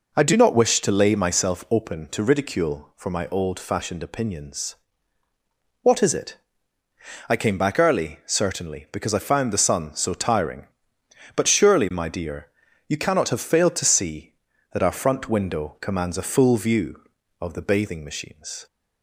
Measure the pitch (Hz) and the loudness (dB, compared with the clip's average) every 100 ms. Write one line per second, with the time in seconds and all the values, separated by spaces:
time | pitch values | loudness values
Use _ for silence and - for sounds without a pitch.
0 | _ - 147 220 247 117 113 - - 101 | _ 0 2 6 6 6 2 2 0 4
1 | 104 107 90 - 95 90 - 110 - 82 | 4 4 0 0 -2 -4 -2 -2 -2 -10
2 | 78 - 107 147 139 101 82 73 - _ | -8 -2 2 2 2 -4 -2 -4 -12 _
3 | 98 87 87 95 95 92 - 92 - 87 | -6 -6 -4 -2 -2 -4 -4 -6 -4 -10
4 | 76 - 113 82 73 - - - _ _ | -10 -6 -6 -6 -12 -10 -12 -12 _ _
5 | _ _ _ _ _ _ _ _ 240 240 | _ _ _ _ _ _ _ _ 2 4
6 | 185 - - - _ _ _ _ _ _ | 2 0 -8 -20 _ _ _ _ _ _
7 | - - - 120 113 95 98 127 170 117 | -20 -20 -4 0 0 0 0 2 2 2
8 | 80 78 - - 98 - 85 73 73 101 | -4 -10 -6 -2 -2 -4 -10 -12 -12 -8
9 | 113 98 - 143 127 101 - 98 76 - | -2 -4 0 0 2 0 2 0 -2 -6
10 | - 87 - 110 76 65 - _ _ _ | -6 -4 0 0 0 -6 -18 _ _ _
11 | _ _ - - 139 - 208 185 95 90 | _ _ -6 -2 0 4 6 6 2 -2
12 | 80 90 78 73 - _ _ _ _ 151 | -4 -4 -6 -8 -14 _ _ _ _ -2
13 | - 190 135 120 - 165 175 170 - - | 0 0 0 -4 0 2 2 2 0 0
14 | 87 78 - _ _ _ _ 101 92 - | -2 -8 -16 _ _ _ _ 0 0 2
15 | 135 131 - 110 92 85 76 - - 95 | 0 0 -2 -2 0 -4 -6 -8 -4 -2
16 | 90 87 - - 127 117 113 113 76 - | -2 -4 0 4 6 4 2 0 0 -8
17 | _ _ _ _ 87 82 80 101 104 82 | _ _ _ _ -8 -8 0 0 0 -8
18 | 73 - - - - - - _ _ _ | -10 -12 -14 -16 -16 -16 -18 _ _ _